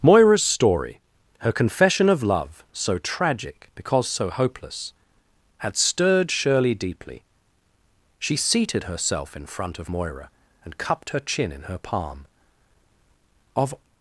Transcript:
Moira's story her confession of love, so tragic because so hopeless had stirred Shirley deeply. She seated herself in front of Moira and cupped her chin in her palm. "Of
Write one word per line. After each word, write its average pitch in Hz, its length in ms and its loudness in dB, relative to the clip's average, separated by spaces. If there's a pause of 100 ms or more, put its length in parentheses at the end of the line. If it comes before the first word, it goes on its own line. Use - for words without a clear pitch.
Moira's 214 400 8
story 80 540 2 (440)
her 113 100 2
confession 185 560 2
of 185 140 2
love, 85 500 -2
so - 280 -4
tragic - 760 -6
because - 320 0
so 98 220 -4
hopeless - 640 -6 (640)
had - 200 -6
stirred 185 540 2
Shirley 131 420 2
deeply. 90 500 -8 (960)
She - 160 -4
seated 214 480 0
herself 85 520 -6
in 73 100 -12
front 90 320 -8
of 85 140 -10
Moira 82 420 -6 (340)
and 85 120 -14
cupped - 340 -6
her 147 80 -4
chin 123 320 -4
in 69 120 -14
her 92 160 -10
palm. 73 480 -8 (1300)
"Of 135 200 0 (260)